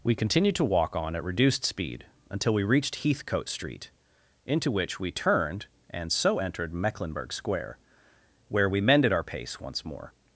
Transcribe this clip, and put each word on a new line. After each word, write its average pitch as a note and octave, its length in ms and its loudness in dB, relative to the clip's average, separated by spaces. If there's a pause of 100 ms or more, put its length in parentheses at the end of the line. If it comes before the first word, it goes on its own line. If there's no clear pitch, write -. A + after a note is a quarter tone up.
We A#2 120 4
continued F3 400 2
to D#3+ 100 2
walk F2+ 300 2
on E2 200 -2
at D#2+ 80 -4
reduced A2 400 2
speed B1+ 420 -6 (260)
until G#2+ 240 0
we G#2 80 4
reached C3 400 2
Heathcote - 440 -2
Street, - 440 -10 (560)
into C#3+ 240 0
which F#2+ 280 -2
we F2+ 120 -2
turned G2 560 0 (240)
and E2 200 -6
so G3 280 0
entered F2 340 -4
Mecklenburgh E2+ 580 -4
Square, F2 460 -4 (720)
where G2+ 180 4
we G2 140 2
mended B2+ 320 6
our E2+ 100 2
pace - 380 -10
once C2 240 -10
more. - 280 -10 (220)